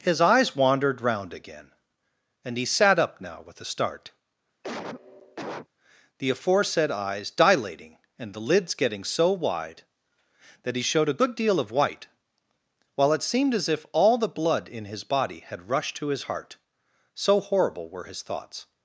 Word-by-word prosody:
His 170 -3 +1
eyes 225 +8 +6
wandered 135 -1 +2
round 105 -7 -2
again, - - -17 0.7
and 120 -1 -8
he 125 - -2
sat 195 - +5
up 165 - 0
now - - -13
with - - -22
a - - -13
start, - - -5 2.1
the 130 -1 -1
aforesaid 185 +2 +1
eyes 100 0 -5
dilating 80 0 +2 0.2
and 115 -6 -12
the 110 - -11
lids 175 - +1
getting 105 -5 -2
so 165 - +2
wide 80 - -4 0.8
that 125 0 -5
he 125 - -2
showed 155 +3 +2
a 190 - 0
good 260 -1 +2
deal 220 -4 +1
of 105 - -10
white, 140 +3 -1 0.9
while 140 +2 +4
it - - -2
seemed 260 +1 +1
as 185 -6 -1
if 155 -1 -1
all 215 +9 +5
the 220 -2 0
blood 160 -2 -2
in 110 -3 -12
his 105 0 -10
body 135 -2 -2
had - - -14
rushed - - -2
to 150 - -6
his 140 -3 -3
heart, - - -8 0.6
so 200 0 +3
horrible 195 - -1
were - - -12
his - - -10
thoughts. - - -9
145 Hz, 165 wpm, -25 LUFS, 115-195 Hz, 2.1 s, eyes